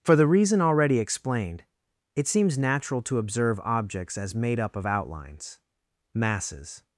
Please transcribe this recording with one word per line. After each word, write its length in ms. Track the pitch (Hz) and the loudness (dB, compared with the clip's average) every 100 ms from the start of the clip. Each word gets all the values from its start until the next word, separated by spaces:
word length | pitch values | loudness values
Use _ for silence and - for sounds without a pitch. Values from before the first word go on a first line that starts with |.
For 120 | - | 6
the 120 | 156 151 | 6 8
reason 340 | 185 208 208 | 6 4 4
already 380 | 165 151 147 123 | 4 4 4 2
explained 640 | 107 - 131 123 92 85 - _ _ _ _ | 0 -6 -4 -4 -4 -10 -16 _ _ _ _
it 120 | - 143 | -4 0
seems 300 | 214 196 135 | 2 2 2
natural 440 | 131 139 - 127 | 0 -2 -2 -6
to 160 | - 127 | -2 -2
observe 400 | 107 120 117 104 | -2 0 0 0
objects 560 | - 117 104 95 90 - | -2 -2 -2 -8 -8 -8
as 180 | 98 | -6
made 240 | 110 120 117 | -4 -2 -2
up 160 | 107 | -2
of 120 | 104 | -4
outlines, 760 | 98 101 67 78 71 76 - - _ _ _ _ _ | -2 -4 -4 -12 -14 -18 -18 -20 _ _ _ _ _
masses. 720 | 113 113 104 - 71 71 - _ | -2 -2 -2 -6 -12 -16 -20 _